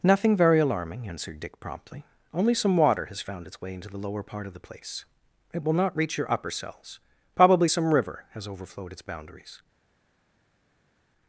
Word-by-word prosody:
"Nothing 195 +4 +5
very 165 -4 +6
alarming," 115 - -1
answered 80 -4 -9
Dick - - -11
promptly; - - -13 0.3
"only 200 +8 +2
some 205 -6 +2
water 155 -3 +4
has 100 -2 -7
found 95 -3 -10
its 80 - -15
way 95 0 -9
into 95 +2 -12
the 100 - -12
lower 100 +1 -6
part 105 0 -10
of 100 - -13
the 90 - -16
place; - - -11 0.5
it 170 - -4
will 155 +1 0
not 185 +2 +1
reach 160 -1 -2
your - - -4
upper - - -2
cells; - - -9 0.3
probably 180 -1 +7
some 160 -1 +3
river 115 -10 0
has 110 -2 -10
overflowed 95 -1 -12
its 95 - -13
boundaries." - - -14
120 Hz, 180 wpm, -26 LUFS, -, 0.5 s, probably